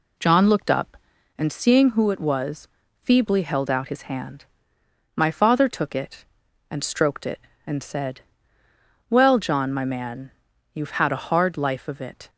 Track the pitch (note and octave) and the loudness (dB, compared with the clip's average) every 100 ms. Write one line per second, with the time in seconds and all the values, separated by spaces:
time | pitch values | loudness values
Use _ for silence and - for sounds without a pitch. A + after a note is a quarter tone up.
0 | _ _ E3+ E3+ G3+ G#3 - C3+ - - | _ _ 2 4 4 2 2 -2 -2 -14
1 | _ _ _ - D3+ - A#3+ B3+ C4+ A3 | _ _ _ -6 -4 0 4 4 4 2
2 | G#3+ F#3+ D3+ C3+ C#3 D3+ - _ _ _ | 0 0 -2 -2 -4 -8 -16 _ _ _
3 | - B3 A3+ G3 D#3 C#3+ C3+ C3 C3 C3+ | 2 2 4 -2 0 -2 0 -2 -4 -10
4 | - C3 C3 C#3 _ _ _ _ _ _ | -6 -8 -8 -14 _ _ _ _ _ _
5 | _ - D#3+ - G#3+ B3 C4+ - D3 C3 | _ -2 -2 2 2 4 2 0 -6 -6
6 | - - _ _ _ _ _ D3 - - | -10 -16 _ _ _ _ _ -8 -6 -2
7 | D3+ - B2+ - _ _ - D3 - C#3+ | -2 -2 -10 -10 _ _ -8 -8 -6 -6
8 | C3+ C3 _ _ _ _ _ _ _ _ | -6 -10 _ _ _ _ _ _ _ _
9 | _ A#3+ C4+ B3 - C#3+ C3+ C3+ C3 B2+ | _ 4 6 4 2 -2 0 -2 -4 -6
10 | B2 B2+ C3+ _ _ _ _ D#3 D3+ - | -8 -10 -14 _ _ _ _ -10 -8 -2
11 | D3+ C3+ - E3+ F#3 E3 C#3+ C3 - C#3 | -2 -2 0 0 0 -2 -4 -4 -8 -10
12 | C3 - - | -12 -14 -20